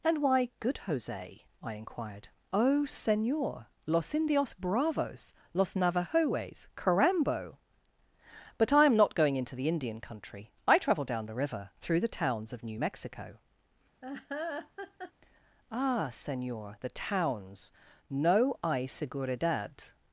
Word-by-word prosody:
"And 325 -2 +2
why, 260 -3 +3
good 250 +5 -2
Jose?" 105 - -4 0.2
I 115 - -6
inquired. 105 -1 -10 0.2
"Oh, 270 +8 +3
senor, 230 - +1 0.2
los 165 - +1
Indios 300 -4 +2
bravos! 225 - -1 0.2
los 190 +2 +2
Navajoes! 185 - 0
carambo!" 355 -5 +2 1.0
"But 225 +5 +3
I 300 +1 +9
am 245 -6 +5
not 210 -1 +6
going 150 -5 +3
into 130 -1 -2
the 130 +3 -3
Indian 125 -9 -2
country. 105 -1 -13 0.2
I - - +8
travel - - +1
down 110 -2 -4
the 110 - -10
river, 125 -7 -4
through 165 -1 0
the 230 +5 -2
towns 110 -3 -2
of 120 -2 -10
New 110 -1 -8
Mexico." - - -1 2.3
"Ah! 245 - 0
senor! 120 -4 -1
the 125 - -5
towns! 110 - -3 0.4
no 185 - +4
hay 130 -6 0
seguridad. 135 -1 -1
165 Hz, 120 wpm, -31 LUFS, -, 2.3 s, I